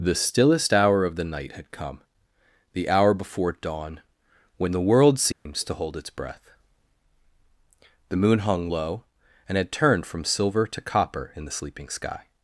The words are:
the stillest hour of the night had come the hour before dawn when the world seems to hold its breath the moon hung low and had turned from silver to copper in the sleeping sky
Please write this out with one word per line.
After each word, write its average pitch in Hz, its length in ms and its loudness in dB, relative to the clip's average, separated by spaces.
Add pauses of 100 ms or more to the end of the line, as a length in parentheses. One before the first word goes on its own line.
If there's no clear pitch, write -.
the 87 120 2
stillest - 580 2
hour 101 320 4
of 85 100 -4
the 85 80 -4
night 76 280 -8
had - 180 -16
come 69 320 -12 (720)
the 87 160 -4
hour 101 240 6
before 92 380 -2
dawn 78 500 -10 (560)
when 90 140 -2
the 90 100 0
world 131 380 6
seems - 460 -6
to - 100 -6
hold 78 200 -8
its 78 140 -10
breath - 320 -12 (1700)
the 90 80 -2
moon 107 220 4
hung 90 320 -2
low 82 340 -4 (460)
and 92 80 -2
had 92 160 -2
turned 135 320 2
from 82 180 -10
silver 104 440 0
to - 140 -12
copper - 540 -4
in 76 100 -10
the - 120 -10
sleeping 71 320 -12
sky - 380 -10 (180)